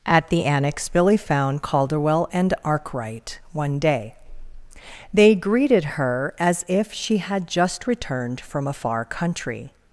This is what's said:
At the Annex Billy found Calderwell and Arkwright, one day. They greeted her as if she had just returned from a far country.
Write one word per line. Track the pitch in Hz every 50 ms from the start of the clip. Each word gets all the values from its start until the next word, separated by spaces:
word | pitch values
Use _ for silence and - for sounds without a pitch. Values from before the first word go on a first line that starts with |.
| _
At | - 165 165 156 -
the | 175 170 -
Annex | 139 147 139 139 143 147 - - -
Billy | - 175 175 196 214
found | 208 - - 151 139 139 135 135 143
Calderwell | - - - 143 139 135 156 151 147 151 156 165 170 - -
and | 180 185 185 - - -
Arkwright, | 151 151 151 - - - 127 113 110 113 113 _ - - - - - -
one | 151 147 143 143
day. | 143 160 156 147 120 104 117 - - - - - - - - - - - - - - - - - - - - -
They | 208 208 214 220
greeted | 180 - 196 214 247 277 277 254 190 151 147 -
her | - 139 127 123 127 135 156 - -
as | 170 175 175 - -
if | - 185 196 214 214
she | - - - - 220
had | 196 170 - 202 196 175
just | - - 175 175 185 - - -
returned | 254 240 - - - 139 127 123 120 123 123
from | - - - 147 139
a | 139
far | 139 - - 120 113 113 117
country. | _ - - 175 175 170 - - 131 117 107 120 139 _ _ _ _